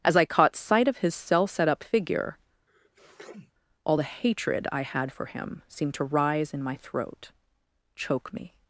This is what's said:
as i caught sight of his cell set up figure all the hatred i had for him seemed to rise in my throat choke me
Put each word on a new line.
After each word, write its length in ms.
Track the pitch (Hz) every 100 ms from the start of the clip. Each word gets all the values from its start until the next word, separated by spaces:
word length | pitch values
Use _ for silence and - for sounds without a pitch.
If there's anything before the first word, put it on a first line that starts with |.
as 120 | 170
i 100 | 170
caught 300 | 160 - 156
sight 320 | - - 220 254
of 100 | 254
his 160 | 175
cell 320 | - - 175 196
set 200 | - 156
up 160 | 147
figure 540 | - 226 175 - - - _ _ _ _ _ _ - - - 208 - _ _ _
all 140 | - 156
the 80 |
hatred 640 | 143 - 247 220 - - -
i 100 | 139
had 300 | 139 135 135
for 140 | - -
him 360 | - - - _
seemed 260 | - 147 -
to 80 |
rise 500 | 139 147 147 151 151
in 80 | 143
my 140 | 135 135
throat 560 | - 131 - - - _ _ _ _ _ _ -
choke 380 | - 135 -
me 220 | - 120 _